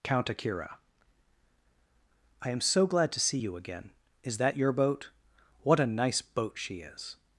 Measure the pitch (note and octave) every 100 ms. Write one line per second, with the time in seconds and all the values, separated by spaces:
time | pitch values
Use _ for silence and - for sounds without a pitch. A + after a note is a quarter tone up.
0 | - C3 A#2+ A2 A2+ F2+ D2+ - _ _
1 | _ _ _ _ _ _ _ _ _ _
2 | _ _ _ _ B2+ B2 - F#3+ F#3+ F3
3 | D#3 - - C3+ A2 F2+ F2+ F2 G2 _
4 | _ _ B2+ A2 C3 C#3 C3+ C3 C#3 C#3+
5 | - _ _ _ _ _ C#3 D#3 B2+ A2
6 | B2+ - - - A2 - - F#2 D2+ -
7 | - - _